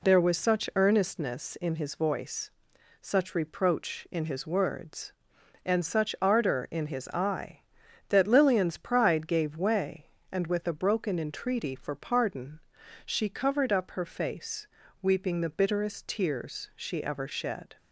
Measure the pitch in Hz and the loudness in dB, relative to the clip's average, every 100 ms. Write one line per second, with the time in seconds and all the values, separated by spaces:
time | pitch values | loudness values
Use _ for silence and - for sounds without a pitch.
0 | 190 185 175 170 - 220 - 190 196 214 | 8 6 6 2 0 0 0 2 4 4
1 | 180 - 139 123 - - 175 156 143 - | 2 -2 -4 -4 -10 -6 -4 -2 -4 -2
2 | 160 127 - - - _ _ _ _ _ | 0 0 -4 -10 -10 _ _ _ _ _
3 | - 190 180 175 156 - 185 151 - - | -2 -2 0 -4 -4 0 2 2 -2 -12
4 | - 175 160 131 156 185 170 - 156 - | -8 -6 -4 -6 -4 -2 -2 -4 -12 -14
5 | - _ _ _ _ _ - 180 170 220 | -14 _ _ _ _ _ 0 0 2 0
6 | 214 - 190 220 214 135 - 160 147 135 | -2 0 2 4 4 0 -2 -4 -4 -6
7 | - 170 196 185 - - _ _ - - | -6 -2 -2 -2 -8 -14 _ _ -20 -20
8 | _ 202 185 247 294 233 175 - - 247 | _ 2 6 6 6 4 2 -2 -2 2
9 | 214 160 160 165 151 156 196 220 147 - | 4 2 2 0 0 -2 0 0 -2 -10
10 | - _ _ 185 165 175 - 156 190 220 | -20 _ _ -4 0 0 -2 0 0 0
11 | 220 175 151 - 247 247 147 131 - 143 | 0 -2 -4 -6 -4 -2 -4 -6 -8 -10
12 | - 247 220 139 135 156 _ _ - - | -2 0 0 -2 -10 -14 _ _ -20 -20
13 | - - 214 - 269 277 262 196 185 - | -8 -4 -4 0 0 0 2 0 0 -6
14 | 175 - 151 165 - - - _ - _ | -6 -4 -4 -4 -10 -12 -12 _ -20 _
15 | 190 190 190 175 165 - 196 208 208 - | 0 2 0 -2 -2 0 0 0 -4 -6
16 | - - 175 131 143 - - _ - 165 | -10 -2 -2 -2 -6 -12 -14 _ -6 -4
17 | - 139 135 - 139 117 - - _ | -4 -6 -6 -6 -6 -6 -10 -20 _